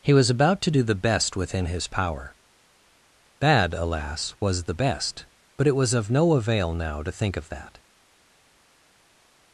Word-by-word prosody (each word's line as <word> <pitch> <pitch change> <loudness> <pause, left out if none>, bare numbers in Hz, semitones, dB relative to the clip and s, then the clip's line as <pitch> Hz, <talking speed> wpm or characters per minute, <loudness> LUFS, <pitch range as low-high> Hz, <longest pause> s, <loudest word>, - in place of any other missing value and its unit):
He 145 - +5
was 135 -3 +6
about 145 +10 +3
to 180 - +1
do 135 -6 +3
the 110 -2 0
best 100 +1 +1
within 90 0 -3
his 85 0 -4
power. 75 -8 -5 1.0
Bad, - - +4
alas, 80 -2 -5
was 95 -4 -1
the - - -6
best, - - -2 0.3
but 140 - +1
it 145 - +5
was 130 -2 +2
of 115 -4 -1
no 160 +6 +4
avail 110 - 0
now 80 -3 -6
to 90 - -6
think 100 0 -4
of - - -9
that. - - -15
100 Hz, 165 wpm, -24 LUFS, 85-130 Hz, 1.0 s, was